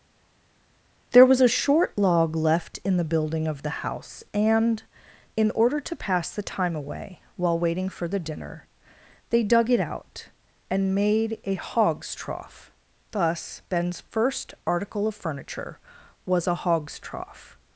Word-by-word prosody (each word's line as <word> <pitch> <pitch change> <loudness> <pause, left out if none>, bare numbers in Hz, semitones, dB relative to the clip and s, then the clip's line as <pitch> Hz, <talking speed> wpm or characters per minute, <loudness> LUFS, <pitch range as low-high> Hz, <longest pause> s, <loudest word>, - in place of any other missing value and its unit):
There 250 0 +12
was 260 0 +5
a 250 - +9
short 280 +4 +2
log 170 -5 +3
left 160 +1 0
in 190 -2 +2
the 175 - +1
building 160 0 -1
of 150 -3 -4
the 150 +1 -4
house, 455 - -7
and, 225 +1 +2 0.5
in 220 0 +3
order 235 +7 +2
to 335 +3 -6
pass 180 -4 -1
the 210 - -5
time 180 -3 -2
away, 155 +5 -8 0.2
while 170 -2 +1
waiting 175 +2 -1
for 175 -2 -5
the 200 +2 -2
dinner, 155 -2 -9 0.6
they 235 0 +3
dug 230 +2 +4
it 245 - +4
out, - - -7 0.4
and 190 0 +1
made 215 +2 +1
a 195 0 -1
hog's - - 0
trough: - - -10 0.4
thus 170 -5 -2
Ben's 175 -1 -2
first 240 +4 -1
article 205 +4 -1
of 220 - -1
furniture 165 -9 -7 0.4
was 180 -1 0
a 175 - +3
hog's 165 -4 -1
trough. - - -12
190 Hz, 150 wpm, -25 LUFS, 170-220 Hz, 0.6 s, There